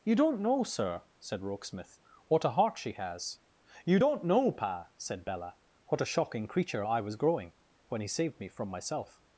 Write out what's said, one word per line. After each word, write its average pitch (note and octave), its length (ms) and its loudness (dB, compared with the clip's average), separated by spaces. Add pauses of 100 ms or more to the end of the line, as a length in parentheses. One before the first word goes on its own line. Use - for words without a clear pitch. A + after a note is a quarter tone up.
'You A3+ 120 4
don't C#4 260 4
know, B3 220 2
sir,' F2+ 400 -2 (160)
said F#2+ 240 -6
Rokesmith, G2 560 -8 (260)
'what D#3+ 200 4
a C#3 60 2
heart G3 280 2
she A2 140 -6
has!' F2+ 440 -8 (480)
'You F#3 140 6
don't C4+ 260 4
know, G#3 300 4
Pa,' F2+ 340 -6 (100)
said F#2 280 -8
Bella, F2 300 -6 (320)
'what D3 140 0
a C3 80 -2
shocking A#2 380 0
creature A#2 380 0
I A2+ 160 0
was G#2 160 -6
growing, C#3 340 0 (380)
when A2+ 120 -4
he G#2 60 -4
saved D#3+ 320 -2
me G2 80 -8
from G#2 220 -8
myself! F#2+ 520 -8 (160)